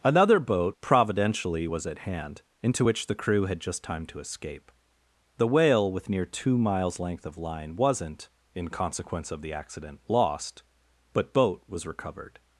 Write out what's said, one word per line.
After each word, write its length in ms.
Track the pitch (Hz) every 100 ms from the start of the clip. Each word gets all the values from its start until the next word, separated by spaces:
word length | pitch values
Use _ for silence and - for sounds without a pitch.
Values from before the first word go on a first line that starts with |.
Another 360 | 131 160 202 208
boat, 420 | 123 92 87 -
providentially 840 | - 131 107 98 104 107 92 82 82
was 200 | 82 82
at 140 | 76
hand, 420 | - 90 73 71 _ _
into 240 | 117 -
which 240 | 117 110 -
the 80 | 101
crew 300 | - 104 95
had 120 | 87
just 240 | - -
time 240 | - 78 80
to 140 | 73
escape. 500 | 71 - 78 73 _ _ _ _ _ _ _ -
The 100 | 117
whale, 440 | 147 160 117 101
with 160 | 95 -
near 160 | 95
two 320 | 90 - 135 123
miles 440 | 107 95 90 -
length 260 | 87 85 78
of 100 | 82
line, 380 | 82 80 78
wasn't, 540 | 85 135 127 82 78 - _ _
in 140 | 92 85
consequence 640 | - 87 - - 85 80
of 100 | 80
the 120 | 78
accident, 480 | 76 - - 73 71 -
lost, 540 | 117 95 76 - - _ _ _ _ _
but 200 | 110 -
boat 300 | 135 120 87 _
was 180 | 90 82
recovered. 540 | - 85 - - - _